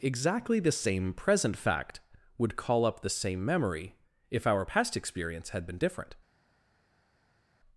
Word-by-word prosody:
Exactly 170 - +1
the 160 -7 +4
same 95 -7 0
present 190 - +3
fact - - -1 0.4
would 115 -4 0
call 115 -1 +2
up 110 - 0
the 95 - -3
same 95 -1 -1
memory - - -1 0.4
if - - -1
our 100 -2 +3
past 230 - +1
experience 85 -2 -5
had 85 -1 -6
been 90 -1 -9
different. - - -3
110 Hz, 140 wpm, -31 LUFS, -, 0.4 s, the